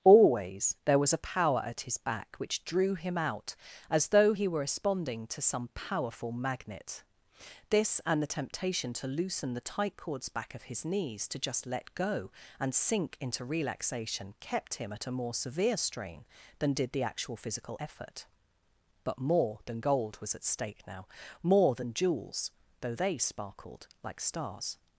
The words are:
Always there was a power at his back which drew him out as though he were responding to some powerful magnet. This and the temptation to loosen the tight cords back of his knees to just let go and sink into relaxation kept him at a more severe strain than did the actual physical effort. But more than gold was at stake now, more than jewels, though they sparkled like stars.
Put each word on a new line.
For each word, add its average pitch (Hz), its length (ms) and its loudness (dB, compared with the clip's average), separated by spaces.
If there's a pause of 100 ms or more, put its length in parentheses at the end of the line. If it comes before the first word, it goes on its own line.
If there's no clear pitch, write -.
Always 120 800 10
there 143 120 6
was 143 160 4
a 160 60 2
power 156 460 0
at 117 160 -8
his - 160 -6
back - 400 -6
which - 260 -6
drew 190 320 0
him 175 220 -6
out 139 380 -4 (340)
as 156 180 2
though 208 260 8
he 202 160 0
were 165 140 0
responding 139 680 -2
to - 140 -8
some 123 340 0
powerful 123 560 -4
magnet. 123 720 -6 (680)
This 214 360 2
and 156 180 2
the 147 40 -2
temptation 143 680 -4
to 131 140 -6
loosen 151 460 -2
the 120 80 -4
tight - 360 -4
cords 139 320 -6
back - 260 -8
of 120 80 -12
his - 220 -6
knees 156 440 -2
to 143 100 -6
just - 280 -2
let 123 280 -6
go 165 360 -2 (280)
and 131 140 0
sink - 460 0
into 123 260 -6
relaxation 123 920 -4
kept - 360 -6
him 104 180 -8
at - 140 -8
a 127 40 -4
more 123 220 -4
severe 175 440 -2
strain - 480 -6 (340)
than 143 140 2
did 131 200 0
the 135 100 0
actual 117 320 -4
physical - 440 -8
effort. - 480 -12 (800)
But - 160 -4
more 131 440 2
than 113 160 -6
gold 123 400 0
was 107 140 -4
at - 100 -8
stake - 420 -4
now, 95 200 -12 (360)
more 175 320 6
than 120 200 -6
jewels, 147 560 -2 (300)
though 120 160 -4
they 180 220 0
sparkled - 680 -6 (160)
like - 160 -10
stars. 101 580 -6 (220)